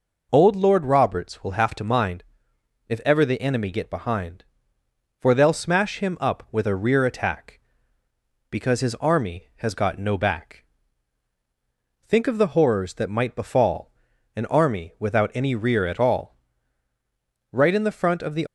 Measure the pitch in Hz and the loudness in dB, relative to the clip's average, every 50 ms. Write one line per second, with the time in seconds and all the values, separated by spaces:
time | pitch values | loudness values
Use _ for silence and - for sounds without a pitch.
0 | _ _ _ _ _ _ - 139 170 208 214 185 196 196 196 190 151 127 139 139 | _ _ _ _ _ _ 4 6 6 6 4 4 2 2 2 2 2 2 4 4
1 | 131 101 90 90 85 - - - - 101 95 113 113 113 - - 107 104 123 127 | 4 2 0 -6 -8 -8 -16 -10 -10 -6 0 0 0 0 0 -6 -4 -2 0 0
2 | 110 92 90 92 - _ _ _ _ _ _ _ _ _ _ _ _ - 117 113 | 0 -2 -6 -10 -16 _ _ _ _ _ _ _ _ _ _ _ _ -8 -8 -2
3 | - - 151 156 151 123 127 - 127 139 135 120 104 95 87 110 - _ - 92 | 0 0 4 4 4 2 0 -2 -2 -2 -2 -2 -4 -4 -4 -6 -6 _ -10 -8
4 | - 120 113 104 90 82 87 92 _ _ _ _ _ _ _ _ _ _ _ _ | -4 -4 -4 -4 -4 -8 -12 -18 _ _ _ _ _ _ _ _ _ _ _ _
5 | _ _ _ _ - 127 123 123 147 156 160 - - 160 175 185 208 202 - - | _ _ _ _ 0 2 4 4 4 4 2 0 -2 -2 0 0 0 -2 -4 -6
6 | 202 190 175 - 139 - 92 - - _ - 110 104 107 98 92 104 120 135 135 | -4 -6 -4 -2 -2 -4 -4 -4 -10 _ -4 -2 0 0 -2 0 0 2 2 2
7 | 131 123 - - - 95 80 - _ - _ _ _ _ _ _ _ _ _ _ | 2 0 -2 -2 -4 -4 -4 -6 _ -20 _ _ _ _ _ _ _ _ _ _
8 | _ _ _ _ _ _ _ _ _ _ - 107 - 131 123 - 131 120 117 - | _ _ _ _ _ _ _ _ _ _ -10 -6 -2 -2 -2 0 0 -4 -4 -2
9 | - 151 170 160 117 90 87 92 _ _ _ _ - 113 92 - 104 95 - - | -2 0 0 0 -2 -4 -8 -12 _ _ _ _ -6 -6 -2 0 -2 -2 -2 -2
10 | 101 104 104 92 104 101 85 78 - _ - - _ _ _ _ _ _ _ _ | -4 -2 -2 0 0 -2 -2 -4 -10 _ -20 -20 _ _ _ _ _ _ _ _
11 | _ _ _ _ _ _ _ _ _ _ _ _ _ _ _ _ _ _ _ _ | _ _ _ _ _ _ _ _ _ _ _ _ _ _ _ _ _ _ _ _
12 | _ _ - 233 226 277 233 214 220 160 - 165 160 127 110 98 92 92 - - | _ _ 0 2 2 0 0 0 0 2 4 4 4 4 4 0 -2 -6 -6 -6
13 | 113 - 101 117 127 120 _ - 107 - - 131 117 98 78 - - _ _ _ | -6 -4 -2 -2 -2 -2 _ -10 -10 0 2 4 4 4 2 -4 -10 _ _ _
14 | _ _ _ _ _ _ _ 107 110 - - 147 160 147 110 90 82 92 _ _ | _ _ _ _ _ _ _ -8 -6 0 2 2 2 2 0 -4 -8 -12 _ _
15 | 104 104 104 110 107 104 - 127 135 139 127 107 101 123 120 107 92 87 87 - | -6 0 2 0 0 0 -2 -4 -2 -2 -2 -2 0 0 2 2 0 -2 0 0
16 | 123 127 107 - - _ _ _ _ _ _ _ _ _ _ _ _ _ _ _ | 0 0 0 -2 -4 _ _ _ _ _ _ _ _ _ _ _ _ _ _ _
17 | _ _ _ _ _ _ _ _ _ _ - 117 143 170 185 208 214 214 - - | _ _ _ _ _ _ _ _ _ _ 0 2 2 2 2 0 -2 -2 -4 -2
18 | - 175 175 175 - 156 147 160 160 - | -2 -2 -2 -2 -4 -6 -6 -6 -6 -6